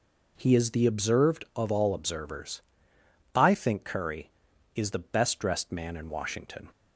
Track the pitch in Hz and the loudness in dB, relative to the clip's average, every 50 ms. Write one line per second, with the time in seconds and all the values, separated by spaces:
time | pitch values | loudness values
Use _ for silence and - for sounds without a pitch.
0 | _ _ _ _ _ _ _ - - 127 127 120 117 117 - 120 120 117 110 104 | _ _ _ _ _ _ _ -2 4 4 6 6 4 2 0 2 2 2 2 2
1 | 98 110 117 123 143 160 160 - - _ _ - 113 104 107 104 107 101 98 95 | 2 2 4 4 4 4 2 -2 -12 _ _ -6 -2 -2 0 2 2 2 0 -2
2 | 80 - 85 80 78 71 73 69 - - - - _ _ _ _ _ _ _ _ | -4 -6 -6 -6 -8 -8 -10 -10 -10 -12 -12 -14 _ _ _ _ _ _ _ _
3 | _ _ _ _ _ _ _ 127 139 175 202 - - 123 107 98 - - - 98 | _ _ _ _ _ _ _ 6 6 6 6 4 2 0 0 0 -4 -6 -6 -4
4 | 87 80 76 80 - _ _ _ _ _ _ _ _ _ _ - 107 101 - 95 | -4 -4 -6 -6 -10 _ _ _ _ _ _ _ _ _ _ -4 -4 -2 -4 -6
5 | 85 _ - 107 123 - - _ - 95 85 - - _ 92 87 82 82 85 80 | -8 _ 0 0 2 2 0 _ -2 -2 -2 -2 -4 _ -8 -6 -6 -6 -8 -8
6 | 80 78 76 76 73 - - - - - - - - - _ _ _ _ _ | -8 -8 -8 -6 -6 -8 -8 -10 -12 -12 -14 -14 -14 -16 _ _ _ _ _